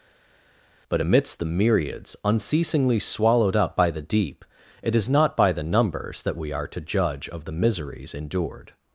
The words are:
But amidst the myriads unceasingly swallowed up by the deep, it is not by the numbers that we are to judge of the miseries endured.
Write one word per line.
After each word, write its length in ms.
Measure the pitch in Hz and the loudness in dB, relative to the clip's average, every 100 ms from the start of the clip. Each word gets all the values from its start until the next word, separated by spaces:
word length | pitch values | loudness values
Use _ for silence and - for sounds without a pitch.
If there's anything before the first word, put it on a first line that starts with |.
| _ _ _ _ _ _ _ _ _ | _ _ _ _ _ _ _ _ _
But 140 | 82 | -2
amidst 400 | 82 123 139 - | 4 2 2 -6
the 60 | 80 | -4
myriads 680 | 85 113 104 71 57 - - | 0 2 2 0 -8 -12 -4
unceasingly 760 | 104 110 - 156 165 151 131 113 | 0 0 2 0 2 2 2 0
swallowed 560 | - - 110 120 104 107 | -2 0 2 4 2 2
up 220 | 92 - | 0 2
by 140 | 90 | 0
the 120 | 80 | 0
deep, 420 | 73 107 78 - - _ - _ | 0 0 0 -6 -20 _ -20 _
it 140 | 113 110 | 0 0
is 120 | 117 | 2
not 280 | 139 156 - | 2 2 4
by 160 | 98 | 2
the 120 | 78 | 2
numbers 600 | 78 104 110 76 50 - | 0 2 2 -2 -10 -6
that 140 | 95 85 | -6 -4
we 160 | 78 | -4
are 140 | 73 78 | -4 -6
to 120 | - | -8
judge 480 | 78 98 85 71 - | -4 -2 0 -4 -10
of 160 | 85 | -10
the 80 | 85 | -8
miseries 600 | 82 113 95 71 62 67 | 0 0 0 -6 -10 -10
endured. 580 | 76 76 92 76 60 - _ _ | -8 -4 -4 -4 -6 -18 _ _